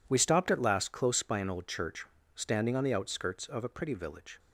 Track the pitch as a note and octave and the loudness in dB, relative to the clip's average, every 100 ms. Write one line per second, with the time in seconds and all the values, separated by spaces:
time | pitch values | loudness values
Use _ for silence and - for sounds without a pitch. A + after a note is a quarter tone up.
0 | _ C3 - E3 F3+ E3+ A#2+ G2 - - | _ 2 6 4 4 2 4 2 0 0
1 | B2 A#2+ - G#2 F#2+ F2+ - - E2 - | 2 2 0 -2 -2 -4 -6 -4 -4 -6
2 | - _ _ - - A2 A#2 B2+ C3+ G#2 | -16 _ _ -12 -2 0 2 0 0 0
3 | G2 - F2+ F#2 - B2+ A#2+ - E3 G#2 | -2 -4 -4 -6 -8 -6 -6 -6 -6 -6
4 | E2 D#2 - - _ | -8 -10 -18 -20 _